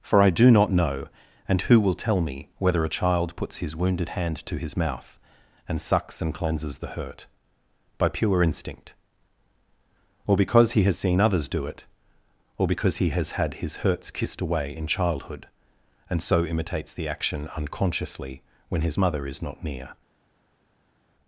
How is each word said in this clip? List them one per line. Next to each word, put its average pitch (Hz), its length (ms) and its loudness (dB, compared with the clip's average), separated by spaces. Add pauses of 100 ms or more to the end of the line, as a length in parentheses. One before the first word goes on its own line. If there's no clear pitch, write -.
For 101 200 4
I 101 100 6
do 113 200 6
not 104 200 6
know, 71 360 0 (400)
and 95 140 0
who 117 180 6
will 98 140 2
tell 98 280 -2
me, 71 360 -6
whether 87 260 0
a 80 120 -4
child 87 400 0
puts - 220 -6
his 76 180 -6
wounded 87 340 -2
hand 82 300 -4 (100)
to 80 100 -6
his 73 200 -6
mouth 76 420 -4 (480)
and 82 140 -2
sucks - 400 0
and 80 120 -2
cleanses 78 460 -4
the 71 100 -8
hurt - 380 -10 (720)
by 87 100 2
pure 95 340 2
instinct, - 520 -2 (1300)
or 101 120 4
because 113 340 6
he 98 140 4
has 95 120 4
seen 90 260 4
others 98 280 2
do 73 180 -4
it, - 200 -12 (720)
or 95 80 0
because 92 320 0
he 90 120 2
has 82 220 -2
had 78 220 -2
his - 220 -4
hurts - 340 -2
kissed - 300 -6
away 76 360 -4
in 78 100 -6
childhood, 78 600 -4 (640)
and 85 120 0
so 85 220 4
imitates 80 500 -4
the 80 140 -6
action 73 480 -6
unconsciously 76 840 -4 (260)
when 82 140 -2
his 80 160 -2
mother 78 300 0
is 67 140 -6
not 73 220 -8
near? 67 320 -8 (1300)